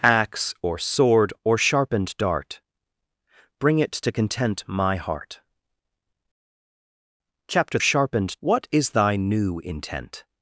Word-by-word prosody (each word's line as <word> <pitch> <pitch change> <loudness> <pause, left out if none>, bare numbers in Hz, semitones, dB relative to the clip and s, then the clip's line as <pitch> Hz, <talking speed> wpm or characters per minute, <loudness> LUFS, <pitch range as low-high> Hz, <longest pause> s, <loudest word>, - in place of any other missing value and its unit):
Axe 110 -2 +3
or 85 -1 -3
sword 115 -3 +4
or 115 0 +3
sharpened 120 -8 +1
dart. - - -3 1.0
Bring 150 +3 +3
it 150 - +1
to - - -3
content 110 -1 -2
my 95 0 -1
heart. 85 -4 -8 2.1
Chapter - - +1
sharpened. 120 -9 +1
What 225 - +1
is 150 -3 +2
thy 105 -2 +3
new 100 -3 -1
intent? 85 -3 -10
110 Hz, 110 wpm, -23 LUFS, 95-130 Hz, 2.1 s, sword